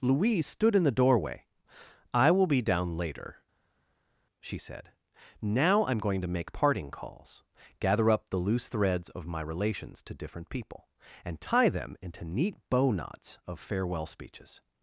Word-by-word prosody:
Louise 160 Hz, -, +3 dB
stood 220 Hz, 0 st, +3 dB
in 200 Hz, -, +7 dB
the 150 Hz, -5 st, +4 dB
doorway." 125 Hz, -3 st, +3 dB, 0.7 s
I 125 Hz, +6 st, +7 dB
will 190 Hz, +1 st, +5 dB
be 135 Hz, -6 st, +2 dB
down 90 Hz, -4 st, 0 dB
later," 85 Hz, -4 st, -6 dB, 1.0 s
she -, -, -8 dB
said;" -, -, -10 dB, 0.5 s
now 150 Hz, -, +4 dB
I 170 Hz, -, 0 dB
am 120 Hz, -, +1 dB
going 100 Hz, -3 st, -1 dB
to 90 Hz, -, -3 dB
make 85 Hz, -1 st, -5 dB
parting 140 Hz, -, +1 dB
calls -, -, -13 dB, 0.4 s
gather 110 Hz, +3 st, +4 dB
up 110 Hz, -, +1 dB
the 90 Hz, -1 st, -1 dB
loose 115 Hz, +4 st, 0 dB
threads 95 Hz, -6 st, 0 dB
of 90 Hz, -3 st, -11 dB
my 80 Hz, -2 st, -5 dB
relations 90 Hz, +7 st, -4 dB
to -, -, -11 dB
different 85 Hz, +1 st, -11 dB
people, 125 Hz, -5 st, -9 dB, 0.4 s
and 80 Hz, -3 st, -8 dB
tie -, -, +4 dB
them -, -, -5 dB
into 90 Hz, -2 st, -11 dB
neat 145 Hz, -, -1 dB
bow 130 Hz, 0 st, +4 dB
knots 85 Hz, -9 st, -6 dB
of -, -, -9 dB
farewell 90 Hz, -4 st, -3 dB
speeches." -, -, -12 dB
105 Hz, 165 wpm, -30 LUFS, 90-135 Hz, 1.0 s, in